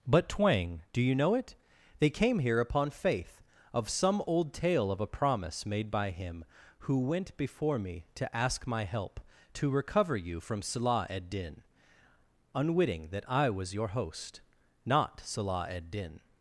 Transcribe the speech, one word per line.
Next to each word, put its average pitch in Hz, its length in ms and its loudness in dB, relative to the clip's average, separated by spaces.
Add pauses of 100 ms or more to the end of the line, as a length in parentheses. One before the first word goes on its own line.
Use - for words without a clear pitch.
But, 156 200 6
twang, 90 540 2 (120)
do 123 80 2
you 127 120 4
know 147 220 4
it? - 200 -4 (440)
They 151 100 6
came 220 300 2
here 120 200 4
upon 143 320 2
faith - 500 -2 (320)
of 117 160 0
some 196 360 2
old 165 280 2
tale 156 380 2
of 98 100 -2
a 107 60 0
promise 113 580 -2
made 104 260 -2
by 104 200 0
him 85 340 -8 (340)
who 135 200 0
went 160 380 -2
before 147 400 -2
me 90 280 -6 (100)
to - 200 -6
ask 120 300 0
my 113 200 -2
help 98 340 -6 (360)
to 147 140 0
recover 143 460 2
you 87 240 -4
from 104 220 -4
Salah 120 480 0
ed 92 200 -6
din, 92 340 -6 (920)
unwitting 135 540 2
that 98 180 -6
I 135 220 4
was 95 260 -2
your 107 140 -2
host, 95 520 -6 (440)
not 135 400 2
Salah 92 440 -2
ed 85 220 -8
din. 85 300 -8 (200)